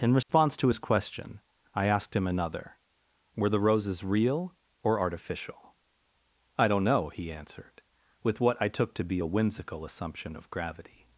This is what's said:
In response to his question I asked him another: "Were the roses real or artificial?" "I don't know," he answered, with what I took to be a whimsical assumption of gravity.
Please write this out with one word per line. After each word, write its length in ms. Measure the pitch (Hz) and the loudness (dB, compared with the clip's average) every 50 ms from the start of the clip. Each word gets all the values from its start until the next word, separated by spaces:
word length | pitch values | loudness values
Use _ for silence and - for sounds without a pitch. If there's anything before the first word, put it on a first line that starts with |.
In 140 | 120 117 127 | 4 4 4
response 420 | 135 - _ - 160 156 147 - | 4 2 _ 4 4 4 4 2
to 120 | - - | 2 2
his 120 | 127 113 - | 2 2 0
question 600 | - - 113 98 - - - - - - - 104 _ _ _ _ _ _ _ | 2 2 2 2 2 -2 -10 -12 -14 -14 -16 -18 _ _ _ _ _ _ _
I 120 | 101 98 | 0 2
asked 280 | 104 104 104 - - - | 2 2 2 0 -2 -2
him 120 | 107 92 | 0 0
another: 520 | 92 90 90 85 82 80 90 - - - _ _ _ _ _ _ _ _ _ _ _ _ | 2 0 0 -2 -2 -4 -8 -12 -12 -20 _ _ _ _ _ _ _ _ _ _ _ _
"Were 140 | 110 104 101 | 0 0 2
the 180 | 104 101 101 | 2 4 4
roses 380 | 110 110 110 101 101 92 87 95 | 4 2 2 0 -2 -6 -4 -2
real 500 | 95 101 107 110 123 139 160 180 180 _ _ _ _ _ _ | 0 2 2 2 2 2 0 -4 -8 _ _ _ _ _ _
or 180 | - 110 113 104 | 0 0 2 2
artificial?" 720 | 92 90 85 85 - - 82 - - - - - - - _ _ _ _ _ _ _ _ _ _ _ _ _ _ _ _ _ - | 0 -2 -2 -6 -8 -8 -8 -8 -8 -12 -14 -18 -20 -20 _ _ _ _ _ _ _ _ _ _ _ _ _ _ _ _ _ 2
"I 100 | 120 107 | 4 4
don't 160 | 104 101 95 | 4 2 4
know," 240 | 110 139 117 80 - | 2 2 2 0 -4
he 240 | - - 87 82 | -8 -8 -8 -8
answered, 480 | 80 78 76 - - - - - _ - _ _ _ _ _ _ _ _ | -8 -10 -12 -14 -14 -16 -18 -20 _ -20 _ _ _ _ _ _ _ _
with 160 | - 117 104 - | -2 -2 0 2
what 220 | 123 120 120 - | 2 2 2 2
I 80 | 107 107 | -2 -2
took 240 | - - 120 - | 0 0 -2 -2
to 120 | _ - 87 | _ -6 -4
be 160 | 87 92 90 | -2 -2 -2
a 140 | 85 80 | 0 0
whimsical 520 | 90 107 110 107 101 - 87 - - 78 80 | 2 2 2 2 0 -4 -8 -10 -10 -10 -8
assumption 520 | 78 - - 87 80 71 - - 80 80 | -10 -8 -8 -8 -8 -8 -10 -12 -12 -12
of 140 | - - _ | -14 -14 _
gravity. 600 | - 90 82 82 80 - - - - - _ _ _ | -8 -6 -6 -6 -8 -12 -18 -20 -20 -20 _ _ _